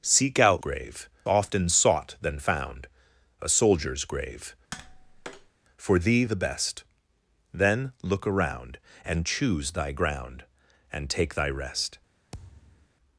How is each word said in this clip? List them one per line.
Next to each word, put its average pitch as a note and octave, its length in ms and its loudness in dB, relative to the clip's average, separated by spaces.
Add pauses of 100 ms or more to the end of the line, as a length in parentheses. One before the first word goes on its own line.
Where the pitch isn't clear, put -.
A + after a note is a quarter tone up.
Seek - 380 2
out G2+ 240 6
grave - 520 -10 (160)
often G2 420 2
sought - 520 2
than D2 200 -4
found C#2 480 -4 (520)
A - 80 -6
soldier's D2+ 560 2
grave, C#2 520 -10 (1200)
for F#2+ 220 2
thee A#2 260 4
the A2 140 -2
best; - 480 -4 (680)
Then G#2+ 420 2 (100)
look F#2+ 240 -2
around, C2+ 520 -2 (280)
and E2+ 180 0
choose E2+ 460 0
thy D2 200 -4
ground, C#2 540 -4 (480)
And D2 160 -6
take E2 260 0
thy D2 140 -2
rest. C2+ 480 -6 (1200)